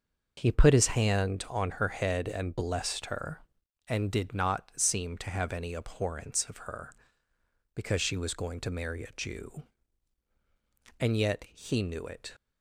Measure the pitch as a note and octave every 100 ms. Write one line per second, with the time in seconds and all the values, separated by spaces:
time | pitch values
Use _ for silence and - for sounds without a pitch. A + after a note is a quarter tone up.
0 | _ _ _ - B2 - D3 B2+ - -
1 | G#2+ G2+ F#2+ F#2+ - A#2 F#2 - G2+ -
2 | F#2+ F2+ F2+ G2 F#2 E2+ F2 F2 - -
3 | - - - D#3+ - _ _ _ - G#2+
4 | G#2 G#2 F#2+ G2 F#2 G2 - - - G2+
5 | F2 E2+ - F#2 F2 F2+ E2+ E2+ - -
6 | F#2 D#2 - - - - - - - -
7 | _ _ _ _ _ _ _ - - G2
8 | - F#2+ F2 - F2 F2 - F2 E2+ E2+
9 | - - - - - - - _ _ _
10 | _ _ _ _ _ _ _ _ - _
11 | A#2 A2 G#2+ G2+ - - - A#2+ F#2 E2
12 | - - - - _ _